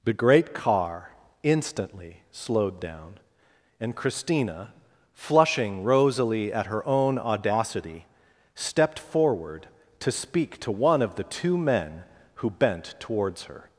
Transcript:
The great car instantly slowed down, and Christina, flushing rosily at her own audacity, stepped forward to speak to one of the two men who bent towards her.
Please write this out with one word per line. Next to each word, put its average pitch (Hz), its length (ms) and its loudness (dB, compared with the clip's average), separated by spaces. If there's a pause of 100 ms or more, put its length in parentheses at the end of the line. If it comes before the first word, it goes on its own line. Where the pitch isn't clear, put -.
The 113 100 0
great 135 420 4
car 87 560 -2 (320)
instantly 98 880 -4
slowed 101 500 -2
down, 82 380 -12 (640)
and 117 120 -6
Christina, 120 760 -4 (400)
flushing 113 720 2
rosily 117 720 2
at 104 140 -2
her 107 180 -4
own 135 320 2
audacity, 104 880 -2 (500)
stepped - 420 0
forward 95 720 0 (320)
to - 100 0
speak - 500 -4
to 117 120 -6
one 135 300 4
of 101 140 -2
the 98 80 -6
two 175 340 -2
men 87 460 0 (320)
who 117 140 -2
bent 95 480 0
towards 101 460 -4
her. 69 220 -16 (140)